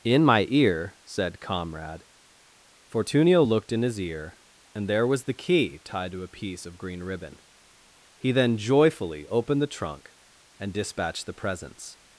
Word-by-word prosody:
"In 130 +7 +5
my 110 -9 +6
ear," 120 - +3
said - - -5
Comrade. 80 -3 -7 0.8
Fortunio 155 +10 +5
looked 115 -4 +2
in 115 - 0
his 120 -4 -1
ear, 80 -4 -8 0.4
and 105 -1 -6
there 110 +3 +3
was 135 -1 +1
the 130 - -4
key 180 +5 +1
tied 90 -1 -7
to 90 0 -10
a - - -10
piece 95 -1 -10
of 85 0 -15
green 90 -1 -10
ribbon. 95 0 -10 0.8
He 130 0 0
then 125 -3 +4
joyfully 115 - +3
opened 130 +5 +1
the 145 - +2
trunk, 145 - -10 0.5
and 100 -1 -7
dispatched 105 -1 -4
the - - -9
presents. - - -9
105 Hz, 160 wpm, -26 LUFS, 90-130 Hz, 0.8 s, my